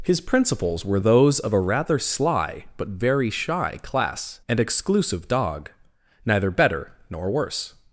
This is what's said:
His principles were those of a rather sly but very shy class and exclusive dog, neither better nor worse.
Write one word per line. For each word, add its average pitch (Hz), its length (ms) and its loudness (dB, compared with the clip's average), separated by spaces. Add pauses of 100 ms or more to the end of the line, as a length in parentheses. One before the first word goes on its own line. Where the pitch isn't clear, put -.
His 180 180 2
principles 113 600 0
were 98 160 2
those 120 420 6
of 104 140 -2
a 98 80 4
rather 127 380 0
sly 90 680 -2 (100)
but - 120 -6
very 120 420 0
shy 160 520 -4
class - 640 -6
and 120 120 2
exclusive 117 720 0
dog, 82 420 -2 (540)
neither 101 260 2
better 92 420 0 (160)
nor 90 220 -4
worse. - 440 -4 (180)